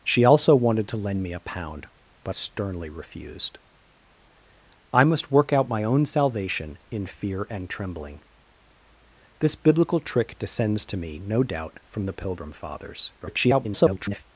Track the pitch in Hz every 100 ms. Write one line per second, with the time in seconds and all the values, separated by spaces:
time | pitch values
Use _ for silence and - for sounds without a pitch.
0 | - - 120 147 - 139 120 110 104 110
1 | 101 98 92 87 - 90 82 76 - _
2 | _ _ - - - - 101 90 80 78
3 | - - 73 87 - - _ _ _ _
4 | _ _ _ _ _ _ _ _ _ 127
5 | 147 160 - 139 143 139 131 110 107 135
6 | 147 151 139 110 95 - 78 73 _ 110
7 | 92 - 101 95 101 104 90 - 95 82
8 | 73 73 _ _ _ _ _ _ _ _
9 | _ _ _ _ 156 - 156 160 160 170
10 | - 123 113 - 104 - 110 107 - 98
11 | 82 76 95 113 131 82 80 - _ -
12 | 95 - 98 87 76 76 78 76 - -
13 | - _ - - 120 131 107 101 165 95
14 | - - -